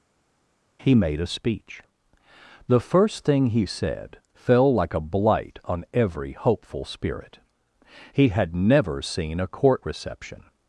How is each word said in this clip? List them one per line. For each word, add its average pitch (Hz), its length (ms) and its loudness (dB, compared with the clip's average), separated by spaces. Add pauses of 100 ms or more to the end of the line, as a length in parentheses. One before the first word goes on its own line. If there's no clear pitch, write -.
(840)
He 135 120 4
made 80 260 2
a 90 60 -2
speech. - 560 -8 (840)
The 123 140 4
first - 420 0
thing 135 280 2
he 104 160 0
said 57 500 -8 (160)
fell 127 400 2
like 90 220 0
a 85 60 0
blight 95 640 -2
on 87 280 -6
every 85 400 -2
hopeful 76 540 -4
spirit: - 520 -10 (760)
he 139 140 4
had 90 280 0
never 90 460 2
seen 80 380 -6
a 92 80 -4
court - 380 2
reception. - 580 -12 (260)